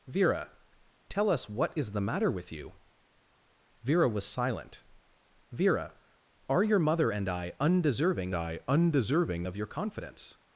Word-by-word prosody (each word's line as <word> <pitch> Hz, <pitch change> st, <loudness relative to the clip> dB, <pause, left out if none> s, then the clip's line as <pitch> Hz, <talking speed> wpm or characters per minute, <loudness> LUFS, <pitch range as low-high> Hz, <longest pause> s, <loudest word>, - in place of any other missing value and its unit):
"Vera, -, -, +1 dB, 0.6 s
tell 205 Hz, +1 st, +1 dB
us 130 Hz, -, 0 dB
what 110 Hz, +8 st, -2 dB
is 125 Hz, -9 st, -1 dB
the 105 Hz, -1 st, -2 dB
matter 100 Hz, -, +1 dB
with 90 Hz, -2 st, -8 dB
you?" 75 Hz, -2 st, -11 dB, 1.1 s
Vera 145 Hz, +2 st, +3 dB
was 105 Hz, -2 st, -1 dB
silent. -, -, -2 dB, 0.7 s
"Vera, -, -, +1 dB, 0.5 s
are 190 Hz, -, +3 dB
your 215 Hz, -2 st, +4 dB
mother 160 Hz, 0 st, +3 dB
and 100 Hz, -2 st, -2 dB
I 90 Hz, -1 st, -4 dB
undeserving 150 Hz, -, +2 dB
I 85 Hz, -1 st, -4 dB
undeserving 140 Hz, -, +2 dB
of 90 Hz, +1 st, -6 dB
your 105 Hz, 0 st, -4 dB
confidence? 210 Hz, -, -8 dB
130 Hz, 135 wpm, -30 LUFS, -, 1.1 s, your